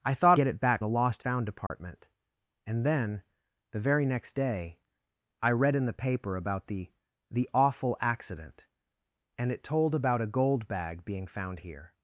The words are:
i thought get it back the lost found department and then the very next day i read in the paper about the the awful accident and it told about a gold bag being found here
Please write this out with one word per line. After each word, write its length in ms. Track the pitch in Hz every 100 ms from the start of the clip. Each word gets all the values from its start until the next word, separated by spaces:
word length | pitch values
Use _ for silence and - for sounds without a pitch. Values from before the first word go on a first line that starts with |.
i 100 | 127
thought 260 | 135 175
get 120 | 175 135
it 140 | -
back 240 | 123 117
the 100 | 107
lost 340 | 117 123 117
found 260 | 127 123 107
department 600 | - 95 - 87 - - _ _ _ _ _ -
and 200 | 113 131
then 360 | 156 110 104 _ _ _ _ _
the 80 | 110
very 260 | 120 147 139
next 280 | 123 -
day 460 | - 135 101 82 - _ _ _ _ _ _
i 100 | 117
read 240 | 120 139 139
in 100 | 127
the 80 |
paper 420 | 101 127 127 101 92
about 320 | 92 98 -
the 240 | 98 90 _ _ _ _
the 160 | 117 127
awful 420 | 123 139 - 127 -
accident 680 | 117 117 - 82 78 - _ _ _ _ _ _ _ -
and 140 | 123
it 120 | 123
told 300 | - 156 156
about 260 | 147 127 123
a 60 | 110
gold 420 | 123 135 135 110
bag 380 | 95 85 87 104
being 220 | 98 92
found 320 | - 95 90
here 340 | 87 73 80 _